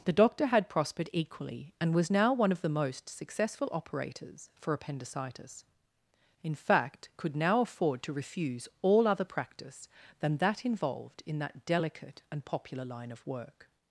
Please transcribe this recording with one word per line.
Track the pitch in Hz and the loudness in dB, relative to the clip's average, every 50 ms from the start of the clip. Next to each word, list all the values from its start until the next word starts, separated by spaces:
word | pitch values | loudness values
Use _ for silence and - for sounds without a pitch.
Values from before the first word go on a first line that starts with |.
| _ | _
The | 185 156 | 4 6
Doctor | - 214 233 - - 302 | 8 8 6 6 2 2
had | 254 247 226 180 | 4 4 4 2
prospered | - - 165 151 - - - 165 - - | 2 0 0 0 0 -2 -6 -6 -2 -2
equally, | 170 160 _ - - 139 135 120 123 139 151 _ _ | -2 -4 _ -8 -10 -10 -8 -8 -10 -12 -14 _ _
and | 165 165 160 | 0 2 4
was | 170 170 - | 2 4 4
now | 196 202 208 240 269 | 4 4 4 4 4
one | 240 220 190 | 4 4 2
of | 185 170 | 2 0
the | - 160 | 0 -2
most | 147 151 151 131 131 - _ | 0 0 0 0 -2 -6 _
successful | - - - 139 - - - 214 220 - - - - | -14 -12 -12 -12 -8 -2 -2 -2 -2 -2 -4 -4 -4
operators | - 165 - - - 139 127 - - - - - - - - - _ | -4 -8 -8 -6 -6 -6 -6 -6 -8 -12 -14 -14 -14 -18 -20 -20 _
for | _ - - 151 | _ -4 -2 -2
appendicitis; | 143 - - 143 131 127 - - 139 131 131 127 - - 123 - - - _ _ _ _ _ _ _ _ _ _ _ _ _ _ _ | -2 -4 -8 -8 -8 -10 -8 -8 -8 -8 -8 -10 -14 -16 -16 -18 -20 -20 _ _ _ _ _ _ _ _ _ _ _ _ _ _ _
in | - 160 151 | -6 -6 -6
fact, | - - - 196 156 120 - - _ - - _ | -4 4 4 4 4 4 0 -10 _ -20 -20 _
could | - - 165 135 | -6 -6 -4 -2
now | 151 160 175 208 247 | 2 2 4 4 4
afford | 240 - - - 185 156 131 120 | 2 0 0 0 2 2 2 0
to | - - 143 | -6 -6 -6
refuse | 143 135 - - 185 165 131 123 120 - - _ _ | -6 -6 -6 -6 -4 -4 -2 -4 -6 -10 -14 _ _
all | - 185 202 220 233 | 2 4 6 6 6
other | 214 196 - 190 | 4 2 0 -2
practice | - - 156 123 - _ - - 135 - - - _ _ - - - - _ | -4 -2 -4 -4 -4 _ -16 -16 -16 -16 -18 -20 _ _ -20 -20 -20 -6 _
than | - 151 151 | 0 0 2
that | 139 180 196 214 - - | 4 4 2 2 0 -2
involved | 247 233 196 160 139 131 127 117 123 _ - - | -2 0 0 0 -2 -2 -4 -10 -12 _ -14 -8
in | 165 151 | -6 -4
that | 147 147 - - 131 _ | -4 -4 -6 -8 -12 _
delicate | - 170 170 165 156 _ - - 139 - - _ _ | 2 2 2 2 0 _ -10 -16 -16 -16 -20 _ _
and | - 151 - | -8 -8 -4
popular | - - 143 _ - 135 127 127 | -4 -6 -6 _ -8 -8 -8 -6
line | 123 123 120 120 120 | -6 -8 -8 -8 -10
of | 120 - _ | -12 -12 _
work. | 143 135 123 113 - _ _ - _ _ _ _ _ | -8 -8 -8 -8 -12 _ _ -20 _ _ _ _ _